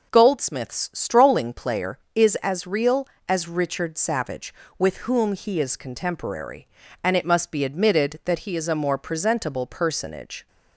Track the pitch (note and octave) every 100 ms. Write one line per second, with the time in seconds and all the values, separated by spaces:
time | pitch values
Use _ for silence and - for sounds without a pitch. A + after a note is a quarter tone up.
0 | _ A#3 A#3 C#4 - C#3 A2+ - - -
1 | - A#3 C#4 G3 A#2+ - B2+ G#2+ F2+ A2+
2 | _ - A3 G#3 - F#3 F3+ G#3 A#3+ C4+
3 | C4 _ - F#3 E3+ E3+ E3+ - E3+ D#3+
4 | - C#3 B2 D#2 - - - _ F#3+ -
5 | - B3+ G#3+ G3 - F3+ C3 - C3 B2+
6 | F3+ E3 A2 E2 B1+ C#2 _ _ - -
7 | F#3 F#3 E3 E3+ - D3+ C3+ D3 G#3+ E3+
8 | C#3+ D#3 - E3+ - E3+ D#3+ D#3 C#3+ C3+
9 | - D#3+ G3+ A#3 D#3 C3 B2+ - E3 -
10 | D#2+ D#2 A#1+ - _ _ _